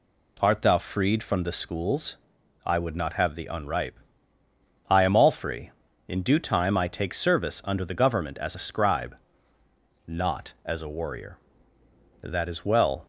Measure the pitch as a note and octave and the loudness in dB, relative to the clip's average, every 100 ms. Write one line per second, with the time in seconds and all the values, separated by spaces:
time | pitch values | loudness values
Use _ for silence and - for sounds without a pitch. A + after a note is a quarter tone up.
0 | _ _ _ - G2+ G#2+ G#2+ F2 - - | _ _ _ 0 2 4 4 4 0 0
1 | G2 A2 - F#2+ F2 - - E2 F2 C#3+ | 0 0 0 -2 0 -4 -4 -4 -2 -2
2 | - - _ _ _ _ - F2 E2+ D#2+ | -2 -6 _ _ _ _ -2 0 -2 -4
3 | E2 - F2 D2+ D#2 E2 C#2+ E2+ C2+ - | -4 0 0 -2 -8 -8 -4 -4 -4 -10
4 | _ _ _ _ _ _ _ _ _ F#2+ | _ _ _ _ _ _ _ _ _ 6
5 | F#2+ G#2 D3 - D2+ A#1+ D#2+ _ _ _ | 6 6 6 4 -6 -6 -10 _ _ _
6 | - F#2 F#2+ D#3 - F#2+ F2+ G2 F2+ - | -6 -4 2 0 2 0 2 0 -2 -2
7 | G2 - F3 F3 E2 - - F#2+ F2+ F2 | -4 0 2 0 0 -4 -2 -4 -4 0
8 | C3 A2+ D2 C#2 E2 - - - G#2 D2 | 2 2 -4 -6 -6 -4 -4 0 2 2
9 | B1 - _ _ _ _ _ _ _ _ | -4 -14 _ _ _ _ _ _ _ _
10 | - E2 F2+ - - - - E2 D2+ D#2 | -8 -2 -2 -2 -10 -14 -8 -6 -6 -6
11 | D#2+ A#1+ G1+ - _ _ _ _ _ _ | -6 -8 -12 -18 _ _ _ _ _ _
12 | _ _ E2 F2 E2+ E2 G2+ A2+ E2 C2+ | _ _ -6 -4 -4 -4 0 2 2 0